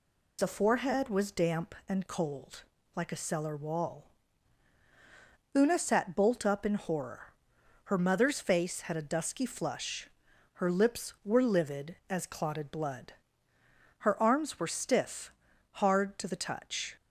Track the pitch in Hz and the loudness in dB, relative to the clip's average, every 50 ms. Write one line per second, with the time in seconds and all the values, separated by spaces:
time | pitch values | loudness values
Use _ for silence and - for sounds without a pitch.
0 | _ _ _ _ _ _ _ - 196 175 - - 202 214 240 240 240 277 247 269 | _ _ _ _ _ _ _ -2 -2 -2 0 2 4 4 4 2 2 0 0 0
1 | 269 247 202 190 202 202 - - 170 170 165 165 170 - - - _ - 196 190 | -2 0 0 0 0 -2 0 0 0 0 0 -4 -6 -8 -12 -20 _ -4 -4 -4
2 | 180 - - - 170 147 143 131 - - - - - _ _ _ _ _ _ 180 | -4 -4 -4 -4 -2 -2 -4 -10 -12 -16 -20 -20 -20 _ _ _ _ _ _ -6
3 | 170 - - - - - 180 156 156 156 151 143 147 156 156 170 170 139 135 147 | -6 -6 -6 -8 -4 -4 -4 -4 -4 -6 -6 -8 -6 -4 -2 -2 -2 -4 -6 -12
4 | - _ _ _ _ _ _ _ _ _ _ _ _ _ _ _ _ _ _ _ | -20 _ _ _ _ _ _ _ _ _ _ _ _ _ _ _ _ _ _ _
5 | - - - - - - _ _ _ _ _ 277 285 294 349 339 - - 240 185 | -20 -20 -20 -20 -20 -20 _ _ _ _ _ 4 6 6 4 2 2 2 2 2
6 | - - 165 - 196 220 247 - - 202 202 202 - 208 208 196 - - 165 151 | 2 0 0 4 4 4 2 2 0 0 0 0 0 -2 -2 -2 -2 -4 -4 -4
7 | 131 120 107 - - - _ _ _ _ _ _ _ _ _ _ _ - 202 180 | -4 -8 -12 -14 -16 -20 _ _ _ _ _ _ _ _ _ _ _ -2 0 2
8 | 180 185 190 185 - 190 185 - - - 185 175 175 180 - - - - 165 160 | 2 2 4 4 2 2 2 -2 2 2 2 2 2 -2 -6 -8 -6 -4 -6 -6
9 | 151 143 - 160 - - - - 262 - - - 170 143 120 - - - - - | -4 -2 -4 -2 -2 -4 -4 -4 -6 -6 -4 -6 -4 -4 -4 -6 -8 -8 -8 -8
10 | - - _ _ _ _ _ _ _ _ _ - 185 175 175 180 214 240 233 - | -10 -16 _ _ _ _ _ _ _ _ _ -2 -2 0 4 4 4 4 2 -2
11 | - - - _ _ 202 214 254 254 240 202 175 160 139 143 143 143 160 180 _ | -12 -12 -14 _ _ 2 4 4 4 6 4 2 2 0 -6 -8 -10 -12 -14 _
12 | _ _ 190 175 - - - - 175 151 151 156 151 143 - 160 156 143 131 120 | _ _ -4 -4 -4 -6 -6 -4 -4 -4 -4 -6 -8 -8 -6 -4 -4 -4 -6 -8
13 | - - - _ _ _ _ _ _ _ _ _ _ _ _ _ _ _ _ _ | -14 -20 -20 _ _ _ _ _ _ _ _ _ _ _ _ _ _ _ _ _
14 | - 220 202 - 220 220 254 302 320 269 - - 170 160 - - - - 175 190 | 2 2 4 6 6 6 6 4 2 -4 -4 -6 -6 -4 -4 -6 0 2 2 2
15 | 135 - - - - - _ _ _ _ _ _ _ _ _ - 208 190 190 196 | 2 0 -10 -14 -14 -16 _ _ _ _ _ _ _ _ _ 2 4 4 6 4
16 | 202 196 - - - 180 185 - - - - - - _ - - - - - _ | 2 0 -4 -10 -6 -6 -6 -6 -4 -6 -6 -8 -8 _ -8 -6 -6 -8 -10 _
17 | _ _ | _ _